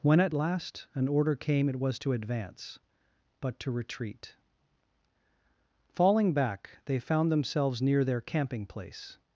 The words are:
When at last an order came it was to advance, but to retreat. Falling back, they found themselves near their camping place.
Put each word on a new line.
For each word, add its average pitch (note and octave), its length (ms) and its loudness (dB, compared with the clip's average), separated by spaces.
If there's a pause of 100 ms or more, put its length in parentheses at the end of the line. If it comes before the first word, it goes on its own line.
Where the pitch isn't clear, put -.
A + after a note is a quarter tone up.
When D3+ 180 6
at F#3 140 2
last E3 600 -4
an C3 120 0
order D3 280 2
came C#3+ 340 0
it C3 100 -4
was C3 200 -2
to C3+ 140 0
advance, A2 680 -6 (600)
but B2+ 200 -6
to - 120 -4
retreat. - 640 -8 (1500)
Falling G3 440 4
back, B2 520 -2
they C3+ 120 0
found D#3+ 340 0
themselves C#3 500 0
near C#3 220 4
their B2+ 180 0
camping B2+ 440 -4
place. - 540 -14 (160)